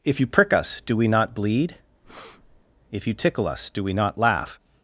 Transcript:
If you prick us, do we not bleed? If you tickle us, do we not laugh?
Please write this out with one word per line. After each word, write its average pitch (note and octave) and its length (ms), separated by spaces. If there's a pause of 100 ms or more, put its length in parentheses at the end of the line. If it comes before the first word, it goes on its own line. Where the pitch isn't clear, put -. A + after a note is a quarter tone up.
If C#3 160
you C3+ 60
prick G3 260
us, - 320
do A2+ 140
we A2+ 100
not A2 280
bleed? A2 400 (1160)
If G2+ 160
you A2+ 60
tickle A#2 340
us, - 240
do G#2+ 100
we F#2+ 120
not G2+ 260
laugh? G#2+ 400 (240)